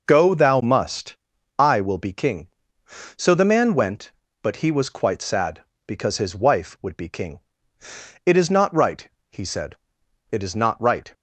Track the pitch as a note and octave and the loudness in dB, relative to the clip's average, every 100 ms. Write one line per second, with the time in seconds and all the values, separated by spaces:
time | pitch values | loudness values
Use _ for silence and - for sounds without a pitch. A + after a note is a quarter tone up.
0 | - D3 F3+ E3+ C#3 C3+ A#2 B2+ E2+ - | 4 4 4 4 4 4 2 0 0 -10
1 | - - _ _ _ - D3 A#2 G2 F#2 | -14 -20 _ _ _ 2 2 2 0 -4
2 | G2+ F#2 C#3+ F2+ - _ _ _ _ - | -6 -4 -4 -4 -12 _ _ _ _ -20
3 | - - - F3 G3 A3 A#3+ D#3 G2+ G#2 | -20 -2 2 4 4 4 2 2 0 -4
4 | - _ _ _ A2 - D#3+ D3 C3 - | -14 _ _ _ -6 -2 -2 0 -2 -2
5 | G#2+ F2 - G#2 F2 D#2+ _ _ - G#2 | -2 -2 -4 -2 -4 -6 _ _ -14 -6
6 | A2 - G2 F#2+ B2 A2 - - F#2+ - | -4 -2 -6 0 2 2 -4 -12 -12 -10
7 | E2+ - F2+ - _ _ _ _ - - | -12 -10 -10 -12 _ _ _ _ -20 -20
8 | - - - F3+ E3+ G3 G3+ D#3+ A2+ D#2 | -20 -4 2 2 4 2 2 2 0 -2
9 | - _ _ - F#2+ F#2+ D2 - _ _ | -18 _ _ -12 -8 -8 -8 -14 _ _
10 | _ _ _ A2+ F#2+ G#2 A2+ - A#2 F#2+ | _ _ _ -6 -4 0 0 2 0 0
11 | - _ | -6 _